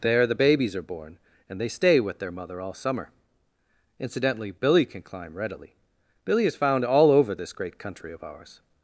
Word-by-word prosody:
There 120 Hz, +1 st, +3 dB
the 120 Hz, -, -2 dB
babies 135 Hz, -5 st, +3 dB
are 95 Hz, -, -5 dB
born, 80 Hz, +1 st, -13 dB, 0.3 s
and 95 Hz, +1 st, -12 dB
they 115 Hz, -, -3 dB
stay 180 Hz, -, +4 dB
with 100 Hz, -6 st, -5 dB
their 90 Hz, -, -8 dB
mother 90 Hz, 0 st, -12 dB
all 95 Hz, 0 st, -9 dB
summer. 130 Hz, -3 st, -6 dB, 0.9 s
Incidentally, 130 Hz, -4 st, -3 dB
Billy 95 Hz, -, +3 dB
can -, -, -15 dB
climb 85 Hz, -4 st, -15 dB
readily. 105 Hz, 0 st, -9 dB, 0.5 s
Billy 220 Hz, -1 st, +1 dB
is -, -, -1 dB
found 135 Hz, -3 st, +1 dB
all 145 Hz, +5 st, +6 dB
over 140 Hz, 0 st, +5 dB
this -, -, -10 dB
great -, -, -9 dB
country -, -, -13 dB
of -, -, -16 dB
ours. -, -, -17 dB
115 Hz, 190 wpm, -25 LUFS, 95-135 Hz, 0.9 s, all